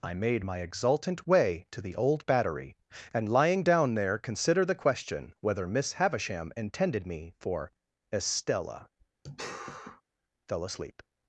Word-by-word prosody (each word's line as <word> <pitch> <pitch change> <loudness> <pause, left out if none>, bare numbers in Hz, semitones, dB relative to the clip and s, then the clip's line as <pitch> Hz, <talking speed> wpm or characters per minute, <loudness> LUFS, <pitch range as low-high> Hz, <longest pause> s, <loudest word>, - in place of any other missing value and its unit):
I 85 - -6
made 115 +2 0
my 95 -2 -5
exultant 130 - 0
way 95 - +4
to - - -9
the 90 -4 -9
old 150 +3 +2
Battery, 120 - 0 0.4
and, 115 -3 -1
lying 160 - +5
down 165 -8 +5
there 100 -3 +1
consider 150 - +2
the 190 0 0
question - - -1
whether 100 -3 -1
Miss 135 +8 -1
Havisham 85 - -1
intended 115 - -2
me 85 0 -10
for - - -5 0.4
Estella, - - -1 1.6
fell - - -4
asleep. - - -8
115 Hz, 135 wpm, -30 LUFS, -, 1.6 s, lying